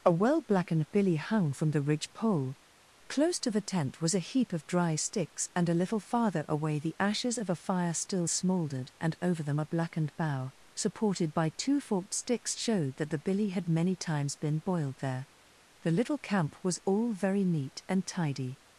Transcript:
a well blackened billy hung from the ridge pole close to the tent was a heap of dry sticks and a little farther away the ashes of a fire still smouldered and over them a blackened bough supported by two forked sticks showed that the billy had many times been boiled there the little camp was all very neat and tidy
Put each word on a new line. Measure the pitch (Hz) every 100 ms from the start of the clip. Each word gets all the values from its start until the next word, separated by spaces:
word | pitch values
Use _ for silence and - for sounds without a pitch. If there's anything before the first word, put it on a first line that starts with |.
a | 190
well | 170 220 320
blackened | - 190 170 160 151
billy | 202 196 156
hung | - 220 156
from | 135 156
the | 151
ridge | 139 151 -
pole | - 226 175 131 139 - - - - -
close | - 320 349
to | 254
the | 208
tent | - 185 135 -
was | 165
a | 190 165
heap | 269 240
of | 170
dry | - 180 175
sticks | 156 - 214 156 - -
and | 180 170
a |
little | 170 180 220
farther | - 240 226 165 147
away | 151 156 151
the | 160 -
ashes | 196 208 247 240
of | 196
a |
fire | 165 - 185 175
still | 165 - 190 165
smouldered | - 185 185 151 131 127 -
and | 165 -
over | 180 165
them | 143 147
a | 156
blackened | 165 165 - 151 -
bough | 160 135 131 - -
supported | - - - 214 185 165
by | 165 160
two | - - 285
forked | - 196 190
sticks | - - 233 - -
showed | - 208 139 131
that | 151
the | 151
billy | 196 196 214
had | 185 170
many | 165 180 185
times | - 151 143 -
been | 151 156
boiled | 196 175 143 131
there | 135 127 135 - - - - -
the | 170
little | 165 247 294
camp | - 202 147 -
was | 190 170 -
all | 196 240
very | 196 196 196
neat | 185 160 131 - -
and | 190 -
tidy | - 156 135 127 135 -